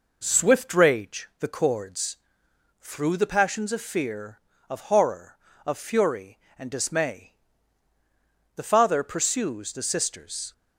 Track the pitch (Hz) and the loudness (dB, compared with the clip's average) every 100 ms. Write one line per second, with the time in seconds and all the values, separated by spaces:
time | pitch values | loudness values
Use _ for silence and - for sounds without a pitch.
0 | _ _ - - 180 254 - 175 165 117 | _ _ 0 2 6 4 4 6 6 6
1 | 101 - - _ 151 - 151 113 98 95 | -4 -14 -16 _ -8 0 0 0 -6 -8
2 | - - _ _ _ _ _ _ - - | -8 -8 _ _ _ _ _ _ -18 -4
3 | 151 180 202 196 196 - 208 226 - 185 | -2 0 0 2 0 0 -6 -6 -4 -4
4 | 131 104 104 107 _ _ _ 135 - 208 | -4 -6 -12 -18 _ _ _ -12 2 4
5 | 151 90 87 _ _ _ - 147 - 226 | 4 0 -14 _ _ _ -8 -6 -2 0
6 | 185 113 95 _ _ - 131 131 - 160 | 2 0 -12 _ _ -14 -10 -6 -2 -2
7 | 151 92 - _ _ _ _ _ _ _ | -2 -6 -20 _ _ _ _ _ _ _
8 | _ _ _ _ _ - - 214 226 151 | _ _ _ _ _ -14 2 4 4 2
9 | 143 - - 262 196 107 104 131 - 170 | -2 -2 -2 -2 -4 -6 -12 -8 -4 -2
10 | - 90 76 - - _ _ | -4 -6 -14 -12 -12 _ _